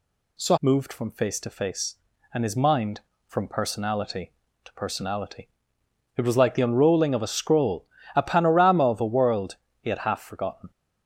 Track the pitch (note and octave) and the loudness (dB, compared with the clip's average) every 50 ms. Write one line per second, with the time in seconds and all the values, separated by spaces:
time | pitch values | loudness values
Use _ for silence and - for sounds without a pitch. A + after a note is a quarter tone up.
0 | _ _ _ _ _ _ _ - - - F3+ - - C3 C3+ C#3 C3+ - - - | _ _ _ _ _ _ _ -10 0 0 2 2 4 2 2 2 0 -6 -10 -10
1 | B2 A2 - - A2+ G#2 - - - A2 - - G2+ F#2+ F2+ - - - - _ | -10 -10 -6 -6 -6 -4 -4 -8 -10 -12 -6 -4 -6 -4 -4 -6 -8 -8 -10 _
2 | _ _ _ _ _ _ - B2 A#2 G#2+ G2+ B2+ C3+ D3+ D#3 C3 A2 G#2 G#2 - | _ _ _ _ _ _ -6 -4 -4 -2 0 0 2 2 2 2 0 -4 -6 -10
3 | _ _ _ _ _ _ - A2+ G2+ - - - G#2 - - - G#2 G#2+ G#2+ G#2 | _ _ _ _ _ _ -6 -6 -6 -4 -6 -6 -6 -4 -6 -6 -6 -4 -4 -4
4 | F#2+ - - F#2+ E2+ _ _ _ _ _ _ _ _ - _ - G2+ F#2+ - - | -6 -6 -8 -12 -12 _ _ _ _ _ _ _ _ -20 _ -10 -10 -8 -8 -8
5 | G2 F#2+ G2+ G#2 G2 - - - - _ _ _ _ _ _ _ _ _ _ _ | -8 -6 -6 -6 -8 -10 -14 -20 -20 _ _ _ _ _ _ _ _ _ _ _
6 | _ _ _ - A#2+ A#2+ A2+ B2+ B2+ A#2 - - B2+ A#2 A#2+ B2 C#3+ D#3+ E3+ D#3+ | _ _ _ -2 -2 0 4 4 4 4 4 0 0 2 4 4 4 4 4 4
7 | D#3+ D3 C3 A2+ A2 - - - - - D#3 D#3 C#3+ G#2+ F2+ D#2 _ _ _ _ | 2 2 0 -2 -4 -4 -6 -8 0 2 2 2 2 0 -4 -6 _ _ _ _
8 | - - - C#3+ - - - F3 E3+ E3 D#3+ F3 F3+ F#3+ F#3 E3 C#3 B2 A2+ - | -20 -2 -2 -2 -2 2 0 2 4 4 4 6 6 6 6 4 4 2 2 0
9 | A#2+ A2 A2+ C3 B2+ A#2+ A2+ G#2 G2 F2+ - _ _ _ _ _ _ A2+ G2+ - | -2 0 2 2 2 2 2 0 -4 -6 -12 _ _ _ _ _ _ -6 -6 -2
10 | - A2 G2+ - - - G#2+ - G2+ F2 - _ - F#2 _ _ _ _ _ _ | -2 -4 -4 -4 -8 -18 -10 -6 -6 -6 -6 _ -20 -20 _ _ _ _ _ _
11 | _ | _